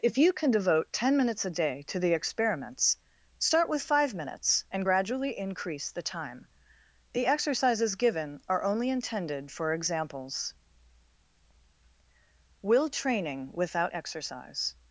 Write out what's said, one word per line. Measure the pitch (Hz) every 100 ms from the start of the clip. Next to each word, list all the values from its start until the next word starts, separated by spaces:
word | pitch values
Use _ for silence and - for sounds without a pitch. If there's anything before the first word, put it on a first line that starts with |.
If | 233 233
you | 330
can | 359 294
devote | 220 185 160 -
ten | - 247
minutes | 285 247 214
a | 190
day | 170 156 131
to | 143 190
the | 175
experiments | 165 - - 220 151 113 127 - - _ _ _ _
start | - 320 330
with | 294
five | - 294 285
minutes | 196 139 - - - -
and | 190
gradually | 190 185 196 262 277 -
increase | 196 185 185 147 -
the | -
time. | - 175 143 127 - _ _ - _ _ _
The | 240 233
exercises | 302 - 269 254 220 226 196
given | 240 165 151 143 -
are | 185
only | 202 220 247
intended | 262 - 214 165 143 143
for | - 160
examples. | 160 160 165 156 139 131 - - - _ _ _ _ _ _ _ _ _ _ _ _ _ _ _ _ _ _ _ _
Will | 196 240 302
Training | - 269 226 160 135 135
Without | 170 175 175 170
Exercise. | 170 - 160 - 127 - 143 - - _